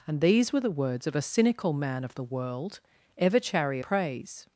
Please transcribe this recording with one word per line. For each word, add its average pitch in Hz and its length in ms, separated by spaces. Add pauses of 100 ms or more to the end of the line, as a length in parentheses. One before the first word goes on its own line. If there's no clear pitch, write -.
And 151 140
these 208 320
were 277 80
the 240 120
words 135 360
of 151 80
a 147 60
cynical 226 500
man 135 320
of 127 120
the 135 80
world, 127 580 (360)
ever 185 220
chary 143 420
praise. 180 640 (120)